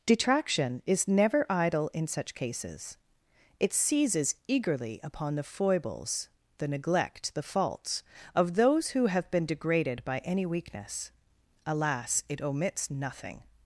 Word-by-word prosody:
Detraction 225 - +3
is 190 0 +3
never 215 +9 +5
idle 170 -4 +2
in 160 -1 -3
such - - -4
cases; - - -7 0.6
it - - +2
seizes 260 - +4
eagerly 160 - -1
upon 150 -1 -5
the 145 - -3
foibles, 190 +3 -1 0.3
the 150 - -4
neglect, 165 +5 -1
the - - -3
faults - - -2 0.3
of 175 0 +3
those 270 +9 +5
who 260 -2 +2
have 180 -5 +1
been 175 -2 +1
degraded 155 -5 0
by 130 0 -3
any 185 +4 -2
weakness: 165 - -6 0.5
alas, 150 -6 +1
it 145 0 -6
omits 145 +7 -2
nothing! 135 -2 -8
165 Hz, 130 wpm, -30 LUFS, 145-195 Hz, 0.6 s, never